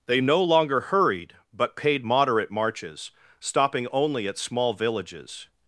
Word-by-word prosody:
They 125 +1 +3
no 145 +8 +3
longer 160 -5 +3
hurried, 95 - 0 0.2
but - - -2
paid 145 -4 0
moderate 125 -2 +2
marches, 110 +2 -5 0.3
stopping 140 -3 0
only 135 -5 -1
at 100 - -6
small 120 -1 -1
villages. 110 +1 -6
125 Hz, 140 wpm, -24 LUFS, 110-145 Hz, 0.3 s, They